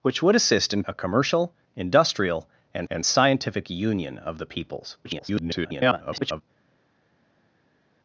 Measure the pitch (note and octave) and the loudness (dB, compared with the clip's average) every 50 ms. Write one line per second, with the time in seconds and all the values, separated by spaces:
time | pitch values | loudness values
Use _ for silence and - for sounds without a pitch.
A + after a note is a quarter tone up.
0 | - C3+ - - D#3 F#3 A3 A#3 - - A#2+ G2 - - G#2+ G2+ G2 - G2 - | 2 2 2 4 4 4 6 6 4 4 2 2 2 0 -2 -2 -2 -4 -8 -6
1 | - F#2 G2 B2 C#3 - - E3+ F3 F3 _ _ _ _ _ A#2+ F#2 F#2 F2 D3 | -4 0 2 2 2 2 2 0 0 -2 _ _ _ _ _ -8 -4 4 4 4
2 | E3 - - - G2+ F2 E2+ D#2+ - _ _ _ _ _ _ - F2 - - E2+ | 4 4 0 0 0 0 0 -2 -6 _ _ _ _ _ _ -8 -6 -4 -4 -4
3 | D#2+ - - C3 C3 C#3 C3+ C3 - - G2 G#2 F2 - F#2 E2+ G#2 A2 G#2+ F#2+ | -2 0 2 4 4 4 2 0 -2 -4 -6 -6 -6 -6 -6 -2 -2 0 0 -2
4 | D#2+ C2+ B1+ G#1+ - D#2+ D#2+ - E2 - - E2+ - _ D2 - - - - _ | -2 -6 -10 -8 -10 -10 -8 -8 -10 -8 -8 -10 -8 _ -10 -12 -12 -16 -20 _
5 | _ - - D2 - - G2+ G#2 E2 E2 E2 F2+ E2 - D#2+ C#2 - - - D#2 | _ -10 -10 -10 -6 -4 -4 -2 -2 -4 -4 -4 -4 -4 -2 0 2 2 0 0
6 | E2 D2 D2 - - - D#2+ D#2 _ _ _ _ _ _ _ _ _ _ _ _ | -4 -8 -6 -6 -6 -6 -6 -8 _ _ _ _ _ _ _ _ _ _ _ _
7 | _ _ _ _ _ _ _ _ _ _ _ _ _ _ _ _ _ _ _ _ | _ _ _ _ _ _ _ _ _ _ _ _ _ _ _ _ _ _ _ _